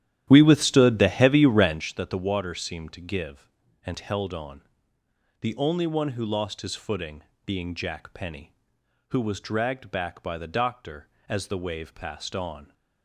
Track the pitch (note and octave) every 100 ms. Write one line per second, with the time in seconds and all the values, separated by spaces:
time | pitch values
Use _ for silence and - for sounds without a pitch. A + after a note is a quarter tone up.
0 | _ _ _ C#3 D3+ C#3+ - C#3 B2 A2
1 | F#2+ - C3 D3 C#3+ G#2+ F2+ D#2+ - -
2 | F#2 F#2+ F#2 G2+ F2+ E2+ - E2+ D#2+ -
3 | F2+ G2 D2+ C#2+ _ _ _ _ - E2+
4 | - G2+ G2 F2 D2 C#2 _ _ _ _
5 | _ _ _ _ A2+ A2 C#3+ F3 E3+ D#3
6 | D3 A#2+ A2 G#2+ G2+ - G2 - - G2
7 | D#2+ D2+ _ _ - F#2+ F2 E2 F2+ D#2
8 | - - F2+ D2 D#2 _ _ _ _ _
9 | _ C3 A2 G2 - A2 A#2+ C3 G#2 F#2+
10 | F2 - F2 E2 E2 A#2 B2 A#2 - D2
11 | _ _ _ G#2 - F#2+ F2+ D#2+ D#2+ -
12 | E2 D2 - G2 F2+ D2 D2 _ _ _